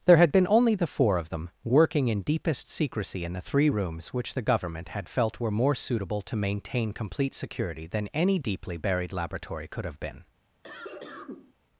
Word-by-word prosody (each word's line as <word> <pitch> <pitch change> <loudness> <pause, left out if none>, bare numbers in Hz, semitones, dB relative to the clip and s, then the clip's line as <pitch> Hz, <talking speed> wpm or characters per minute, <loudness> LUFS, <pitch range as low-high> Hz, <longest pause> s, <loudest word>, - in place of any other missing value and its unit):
There 175 -1 +10
had 170 -2 +7
been 185 +2 +5
only 230 +2 +6
the 185 -5 0
four 110 -10 +2
of 80 -1 -8
them, 80 +1 -7
working 145 +2 +4
in 105 -3 0
deepest 155 - -1
secrecy 105 - -2
in 85 +1 -5
the 90 - -6
three 140 +9 +3
rooms 90 - -2
which 125 -1 -2
the 130 - -2
government 90 -8 -1
had 100 -4 -7
felt 115 -2 -1
were 115 -2 0
more 130 +7 +2
suitable 105 -5 -2
to 110 - -6
maintain 105 +2 -2
complete 115 +6 -3
security 80 - -5
than 105 +5 -3
any 185 +5 +2
deeply 100 - -4
buried 90 0 -2
laboratory 85 -3 -6
could - - -7
have - - -9
been. - - -10
110 Hz, 185 wpm, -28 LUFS, 95-145 Hz, -, There